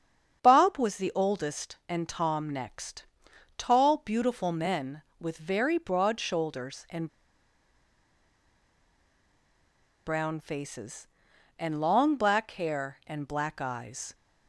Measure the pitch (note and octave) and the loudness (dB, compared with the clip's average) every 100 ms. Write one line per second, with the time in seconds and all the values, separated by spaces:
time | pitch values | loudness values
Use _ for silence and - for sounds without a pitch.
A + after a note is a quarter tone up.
0 | _ _ _ _ B3 C4+ F#4 - A3+ - | _ _ _ _ 8 10 8 4 -2 0
1 | F#3+ - G3 G3+ D3+ - - - - E3+ | -2 2 0 0 -4 -6 -14 -16 -6 -4
2 | E3 - E3 D#3 D3+ C#3 A#2 - - - | -4 -2 0 0 -4 -6 -8 -12 -14 -14
3 | - _ - - - - - B3 C#4+ D4+ | -20 _ -20 -20 -20 -12 4 6 6 2
4 | - A3 A#3+ A#3 F3+ E3 E3+ F3 C3 D3 | 0 0 0 -2 -4 -2 -2 -2 -4 -12
5 | _ _ E3 D#3+ D#3 G3 C4+ E4 - F3+ | _ _ -8 -8 -4 0 0 -2 0 2
6 | G3+ A3+ - E3+ D#3 C3 B2+ - - E3+ | 2 0 -2 -2 -2 -6 -12 -14 -10 -8
7 | D#3+ _ _ _ _ _ _ _ _ _ | -8 _ _ _ _ _ _ _ _ _
8 | _ _ _ _ _ _ _ _ _ _ | _ _ _ _ _ _ _ _ _ _
9 | _ _ _ _ _ _ _ _ _ _ | _ _ _ _ _ _ _ _ _ _
10 | - D#3+ D#3 D#3 - C#3+ C#3+ - A2 - | -4 -2 -2 -6 -6 -8 -8 -10 -12 -14
11 | - _ _ _ _ - E3 D3+ D#3 G#3+ | -20 _ _ _ _ -8 -4 0 2 4
12 | D4 C#4 G#3 G#3 - - E3 D3 C3+ - | 4 4 2 2 -2 -6 -4 -2 -6 -10
13 | - D3+ C#3+ D3 D3+ - C3+ A#2+ A#2 C3 | -10 -8 -4 -4 -4 -4 -8 -6 -10 -12
14 | - - _ _ | -14 -16 _ _